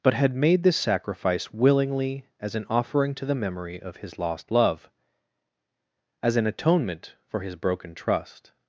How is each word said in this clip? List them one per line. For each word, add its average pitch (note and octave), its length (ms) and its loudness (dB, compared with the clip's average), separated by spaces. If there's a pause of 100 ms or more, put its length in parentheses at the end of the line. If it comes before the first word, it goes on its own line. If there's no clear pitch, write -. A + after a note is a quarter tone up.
But B2+ 100 4
had C#3 220 2
made E3 280 2
this F3+ 140 4
sacrifice F#2 760 -2
willingly C3+ 720 2 (140)
as G#2+ 160 -6
an G#2+ 140 -4
offering C#3 460 0
to - 100 -8
the C#3 100 0
memory F2+ 440 -6
of F#2 180 -12
his F2+ 200 -12
lost E2 340 -4
love; A2 400 2 (1300)
as A#2+ 120 2
an A2+ 120 2
atonement A2 680 -2 (120)
for G2+ 140 -6
his F#2 140 -8
broken F2 400 -4
trust. - 560 -4 (160)